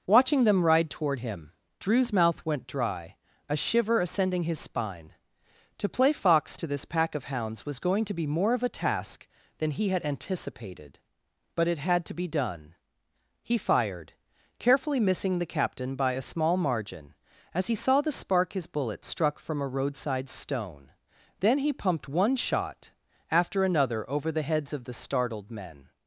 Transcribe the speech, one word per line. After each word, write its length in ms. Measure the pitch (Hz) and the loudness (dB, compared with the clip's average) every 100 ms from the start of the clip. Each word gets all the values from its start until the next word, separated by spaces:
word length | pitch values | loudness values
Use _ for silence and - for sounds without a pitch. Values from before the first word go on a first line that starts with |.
| - | 6
Watching 380 | 220 269 277 | 4 6 4
them 180 | 226 190 | 4 4
ride 260 | 170 160 165 | 4 4 2
toward 300 | - 147 135 | -2 -2 -2
him, 340 | 117 92 76 _ _ _ | -4 -6 -10 _ _ _
Drew's 340 | 185 240 247 | 2 2 4
mouth 300 | 202 170 170 | 4 4 2
went 220 | 160 147 | -4 -4
dry, 520 | 123 139 117 90 82 _ _ _ _ | -4 -2 -2 -2 -10 _ _ _ _
a 80 | |
shiver 460 | 147 - 233 208 226 | -4 2 0 2 0
ascending 420 | 175 - 185 180 | 0 0 0 0
his 160 | 165 160 | -2 -4
spine. 540 | - 131 107 87 80 - _ _ _ _ _ - | -4 -4 -4 -6 -14 -20 _ _ _ _ _ -6
To 120 | 202 | -4
play 220 | - 262 | 2 2
fox 460 | 294 190 156 - - | 4 4 4 2 -8
to 100 | 147 | -4
this 180 | 143 | -4
pack 280 | - 165 165 | -2 -2 0
of 120 | 147 | -2
hounds 420 | 131 131 113 110 - | -4 -4 -4 -6 -8
was 120 | 139 | -4
going 260 | 180 202 | 0 0
to 80 | 220 | -2
be 140 | 175 147 | -2 -2
more 280 | 156 208 | 0 0
of 80 | 240 | 0
a 60 | 240 | -2
task 580 | - 160 101 98 - - _ _ _ | -2 -2 -2 -4 -16 -20 _ _ _
than 120 | 156 | -2
he 180 | 143 208 | 0 0
had 140 | 185 | 0
anticipated. 960 | 151 143 - 185 - - 104 87 73 - _ _ _ _ _ | -2 -4 -4 -4 -6 -8 -12 -10 -16 -20 _ _ _ _ _
But 120 | - 170 | 0 0
it 100 | 160 | 0
had 280 | 151 175 | 2 0
to 100 | 170 | 0
be 120 | 160 180 | -6 -2
done. 460 | 147 117 82 76 - _ _ _ _ _ _ | -2 -2 -4 -12 -20 _ _ _ _ _ _
He 140 | _ 240 | _ -2
fired, 540 | - 139 110 90 78 _ _ _ _ _ | 2 2 2 -4 -12 _ _ _ _ _
carefully 420 | 240 269 - 277 | 4 4 2 2
missing 380 | 202 185 190 180 | 2 2 0 -2
the 80 | |
captain 500 | 170 160 117 - 131 | -2 0 0 -2 -6
by 180 | 135 131 | -2 -2
a 80 | 131 | -2
small 360 | - 165 160 185 | -4 -2 0 2
margin, 560 | 156 117 101 85 73 - _ _ _ | 0 0 -4 -10 -14 -20 _ _ _
as 140 | 170 190 | -4 -2
he 80 | |
saw 260 | 226 - 269 | -2 2 2
the 100 | 294 | 2
spark 420 | - - 180 180 | -6 0 0 2
his 120 | 190 | -4
bullet 400 | 165 147 123 98 | -4 -2 -2 -4
struck 320 | - - 156 - | -8 0 0 -2
from 240 | - 151 | -6 -4
a 60 | 139 | -2
roadside 600 | 131 139 139 151 131 135 | -2 -2 -2 -4 -4 -4
stone. 640 | - - 131 98 73 69 _ _ _ _ _ | -12 -4 -4 -4 -10 -18 _ _ _ _ _
Then 180 | 208 277 | 2 2
he 140 | 294 | 0
pumped 360 | 285 196 165 - | 0 0 0 -2
one 300 | 156 214 262 | 0 2 0
shot 540 | - 123 82 - - _ _ _ _ | 0 -2 -2 -10 -20 _ _ _ _
after 340 | 165 175 196 | 0 2 0
another 460 | 190 170 131 113 - | 2 4 2 0 -2
over 220 | 143 151 | -2 -2
the 120 | 151 | -2
heads 300 | 143 156 147 | 0 -2 -2
of 120 | 139 | -8
the 100 | 123 | -6
startled 560 | 120 - 131 123 110 101 | -10 -2 0 0 -4 -8
men. 380 | 110 90 73 69 _ | -8 -8 -12 -20 _